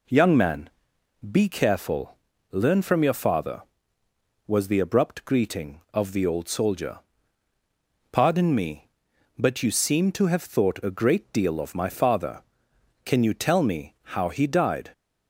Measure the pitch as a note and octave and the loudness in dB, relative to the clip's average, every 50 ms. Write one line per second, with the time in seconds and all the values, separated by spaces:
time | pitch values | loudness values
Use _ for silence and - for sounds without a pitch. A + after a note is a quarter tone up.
0 | _ _ B2 C#3 E3+ F#3 E3 B2+ G2 E2+ D2+ C#2+ D#2 - _ _ _ _ _ _ | _ _ 4 4 6 6 6 4 4 2 0 -4 -10 -18 _ _ _ _ _ _
1 | _ _ _ _ - G#2+ G2+ F#3+ G#3 F#3+ - - C#3+ A2 G2 F#2 - - E2 C#2+ | _ _ _ _ -16 -2 2 2 2 2 0 0 2 2 2 0 -2 -4 -4 -4
2 | B1+ - - _ _ _ _ _ _ _ - F#2+ G#2+ C#3 F#3 G3 F#3 - F3+ E3 | -4 -10 -16 _ _ _ _ _ _ _ -2 0 2 2 2 2 2 0 2 2
3 | D3+ C#3 A#2+ - - A2 F2 D#2 D2 C2+ B1 - - _ _ _ _ _ _ _ | 2 2 0 0 0 0 0 0 -2 -4 -10 -10 -14 _ _ _ _ _ _ _
4 | _ _ _ _ _ _ _ _ _ - G#2 G#2 G2 G2 G#2 G2 F#2 E2 - A#2+ | _ _ _ _ _ _ _ _ _ -2 0 0 0 2 0 0 0 2 2 2
5 | D3+ - - - _ - C3+ B2+ A2+ - - F#2+ D#2 D2 C#2+ D#2 _ _ - G#2+ | 2 2 -6 -18 _ 0 0 0 0 -2 -4 -10 -10 -10 -16 -20 _ _ -4 -4
6 | G#2 F#2+ F#2+ G2 F#2 F2 E2 E2+ E2+ - - - A2 G#2+ G2 F2 E2 C2 - - | -4 -2 -2 -2 0 0 -2 -2 -6 -6 -4 -2 -2 -2 -2 -4 -8 -10 -10 -14
7 | _ _ _ _ _ _ _ _ _ _ _ _ _ _ _ _ _ _ _ _ | _ _ _ _ _ _ _ _ _ _ _ _ _ _ _ _ _ _ _ _
8 | _ _ - B2+ B2+ D#3+ E3 F3+ F3+ E3+ D3 A2 F2+ D#2+ D2+ - _ _ _ _ | _ _ 0 2 2 4 4 2 2 2 2 0 -2 -4 -8 -12 _ _ _ _
9 | _ _ _ _ _ _ _ - A#2+ B2+ B2+ - - A2 - - - - D3 D#3 | _ _ _ _ _ _ _ -2 -2 -2 0 0 -2 -2 0 -2 -2 0 0 2
10 | F#3 G3 - - G3+ F3 E3+ F3 - - - - G#2 F#2+ - - - G2+ F#2 - | 0 0 0 0 0 0 0 -2 -4 -2 0 2 2 2 0 -2 -8 -8 -4 0
11 | A2+ A#2+ E3 G#3 _ _ - A#2 F#2+ E2+ D#2+ D#2 D2 - - F2+ F2 F#2 - - | 0 0 0 0 _ _ -2 0 0 0 -2 -2 -6 -6 -6 -6 -6 -6 -2 0
12 | C3+ B2+ A#2 F#2+ E2 C#2 A#1+ - _ _ _ _ _ _ _ _ _ _ _ _ | 2 2 2 0 -2 -6 -8 -12 _ _ _ _ _ _ _ _ _ _ _ _
13 | _ - C#3 B2+ A#2 A2 G2 _ - D3+ E3 F#3+ D#3 A2 F2 D#2 C#2+ - _ _ | _ -2 0 2 2 0 0 _ 0 0 2 2 2 0 -2 -4 -8 -14 _ _
14 | _ - - F#2+ F2+ F2 - - C#3+ C#3+ C#3 F3+ D#3+ A2 D#2+ C2+ - - _ _ | _ -10 -4 -4 -4 -4 -2 -2 -4 0 0 0 0 0 -4 -6 -8 -14 _ _
15 | _ _ _ _ _ | _ _ _ _ _